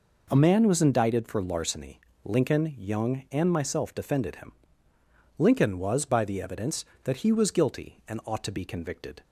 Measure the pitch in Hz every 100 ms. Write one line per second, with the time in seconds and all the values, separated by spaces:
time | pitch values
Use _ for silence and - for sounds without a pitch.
0 | _ _ _ 135 160 202 226 170 156 123
1 | 117 117 110 110 90 85 80 78 69 -
2 | _ _ - 113 127 151 160 131 95 107
3 | 117 135 131 139 180 170 135 160 120 -
4 | - 143 95 - - _ _ _ _ _
5 | _ _ _ - 175 262 123 92 95 127
6 | 147 117 104 98 90 92 117 - - _
7 | - 131 220 220 214 - 139 - 78 -
8 | - 110 - 110 - 98 90 90 85 85
9 | 65 - _